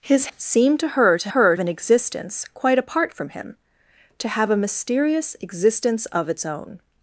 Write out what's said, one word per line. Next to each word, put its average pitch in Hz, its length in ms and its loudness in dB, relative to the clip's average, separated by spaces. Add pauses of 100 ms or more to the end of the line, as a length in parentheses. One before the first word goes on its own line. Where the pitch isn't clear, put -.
His 269 220 2 (120)
seemed 269 420 2
to 320 100 -2
her 190 300 4
to 202 120 -6
her 196 320 4
an 175 100 -2
existence - 840 -2
quite 262 240 2
apart 320 380 -2
from - 160 -8
him, - 260 -14 (640)
to 226 100 -6
have 214 220 0
a 208 120 2
mysterious 294 800 -2
existence 220 680 0
of 165 220 -4
its 160 160 -6
own. 156 360 -10 (220)